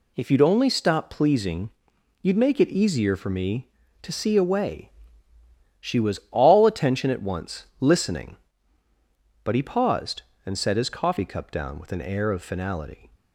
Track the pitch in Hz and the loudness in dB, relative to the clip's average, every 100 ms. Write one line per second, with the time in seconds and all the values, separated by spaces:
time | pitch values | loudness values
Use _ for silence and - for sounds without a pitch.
0 | _ - 123 135 147 214 262 - 185 160 | _ -10 0 4 6 6 2 2 0 0
1 | - - 151 135 98 82 101 _ _ _ | -4 0 2 2 -2 -6 -8 _ _ _
2 | _ _ 185 196 262 269 170 190 214 139 | _ _ 0 2 2 2 0 2 0 2
3 | 101 95 101 92 92 117 - _ _ _ | 0 0 -2 -2 -2 -4 -8 _ _ _
4 | - - 220 208 180 196 175 80 - - | -12 -6 0 2 2 0 -2 -8 -16 -20
5 | - - _ - _ _ _ _ - 123 | -20 -20 _ -20 _ _ _ _ -4 0
6 | 107 98 _ 113 139 208 220 220 143 127 | 0 -4 _ 4 6 8 6 2 0 0
7 | 135 117 98 87 - - - _ 131 175 | -2 -2 -4 -6 -8 -16 -18 _ 2 2
8 | - 78 - - _ _ _ _ _ _ | 0 -8 -8 -18 _ _ _ _ _ _
9 | _ _ _ _ - 117 143 240 247 113 | _ _ _ _ -2 -2 -2 0 0 0
10 | - - _ _ - 98 110 104 123 - | -4 -12 _ _ -8 -4 -2 -2 -2 -2
11 | 170 180 92 90 - 82 69 73 80 92 | -2 -2 -4 -8 -8 -8 -6 -10 -8 -8
12 | 76 98 107 92 - 90 95 87 73 - | -6 -2 -2 -4 -6 -6 -4 -6 -8 -14
13 | - _ _ | -20 _ _